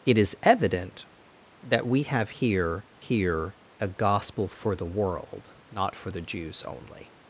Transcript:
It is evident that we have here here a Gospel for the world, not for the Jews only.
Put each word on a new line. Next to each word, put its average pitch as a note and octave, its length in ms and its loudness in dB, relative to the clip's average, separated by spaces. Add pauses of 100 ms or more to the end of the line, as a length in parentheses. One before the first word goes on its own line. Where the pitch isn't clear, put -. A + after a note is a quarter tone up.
It A#2+ 120 6
is G#2 240 4
evident G2+ 640 2 (560)
that B2 240 2
we C3 180 2
have A#2+ 280 -2
here F#2 540 0 (140)
here F2+ 560 0 (240)
a G#2 100 -2
Gospel G2+ 580 0
for G2+ 280 -4
the E2+ 100 -6
world, F#2 680 -4 (160)
not G2 260 -2
for - 160 -10
the F2+ 100 -6
Jews D#2+ 420 -8
only. - 500 -14 (160)